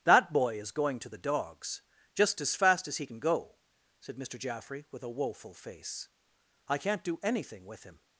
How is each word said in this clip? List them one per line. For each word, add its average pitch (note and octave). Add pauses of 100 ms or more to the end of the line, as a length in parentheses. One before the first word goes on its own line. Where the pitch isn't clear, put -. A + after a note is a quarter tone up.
"That F3
boy B2
is G#2
going C#3+
to A#2
the G#2+
dogs A#2 (320)
just G3+
as -
fast F#3
as C#3+
he D3
can A2+
go," - (420)
said A#2+
Mister C3
Jaffrey, B2
with B2+
a B2
woeful A#2
face. - (580)
"I C#3+
can't F#3+
do E3
anything G3
with G#2
him." E2+ (200)